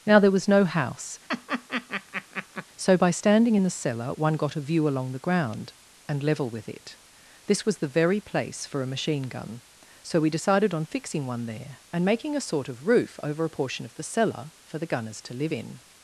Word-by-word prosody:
Now 210 Hz, 0 st, +10 dB
there 200 Hz, -1 st, +7 dB
was 195 Hz, -1 st, +1 dB
no 200 Hz, 0 st, +8 dB
house, 165 Hz, -, -3 dB, 1.6 s
so 190 Hz, -2 st, +5 dB
by 180 Hz, 0 st, +5 dB
standing 215 Hz, +5 st, +5 dB
in 200 Hz, -2 st, +5 dB
the 185 Hz, -, +3 dB
cellar 115 Hz, -8 st, -4 dB
one 155 Hz, 0 st, +1 dB
got 150 Hz, 0 st, -2 dB
a -, -, -2 dB
view 155 Hz, +1 st, +2 dB
along 130 Hz, -2 st, -3 dB
the 130 Hz, -, -9 dB
ground 175 Hz, -11 st, -1 dB, 0.3 s
and 145 Hz, -2 st, -3 dB
level 150 Hz, -3 st, +1 dB
with 110 Hz, -2 st, -10 dB
it. -, -, -13 dB, 0.5 s
This 205 Hz, -1 st, +2 dB
was 215 Hz, -, +1 dB
the 160 Hz, -, -3 dB
very 165 Hz, +7 st, +3 dB
place 160 Hz, -, -4 dB
for 140 Hz, -2 st, -4 dB
a -, -, -5 dB
machine 135 Hz, +2 st, -2 dB
gun. 120 Hz, -2 st, -10 dB, 0.4 s
So 170 Hz, -, +1 dB
we 155 Hz, 0 st, +3 dB
decided 195 Hz, +5 st, +3 dB
on 160 Hz, -1 st, -2 dB
fixing 160 Hz, -, -5 dB
one 120 Hz, -1 st, -5 dB
there 125 Hz, +4 st, -11 dB, 0.2 s
and 175 Hz, +1 st, +1 dB
making 235 Hz, +9 st, +1 dB
a 285 Hz, -, 0 dB
sort 150 Hz, -, -3 dB
of 135 Hz, -, -11 dB
roof 240 Hz, -, +3 dB
over 150 Hz, +1 st, -3 dB
a 160 Hz, -, -2 dB
portion 140 Hz, -5 st, -4 dB
of 115 Hz, -, -15 dB
the 160 Hz, -, -10 dB
cellar 180 Hz, -6 st, -1 dB
for 160 Hz, -, -9 dB
the 165 Hz, -, -5 dB
gunners 110 Hz, -9 st, -5 dB
to 125 Hz, -, -12 dB
live 155 Hz, +4 st, -2 dB
in. -, -, -7 dB
155 Hz, 210 wpm, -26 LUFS, 135-190 Hz, 1.6 s, Now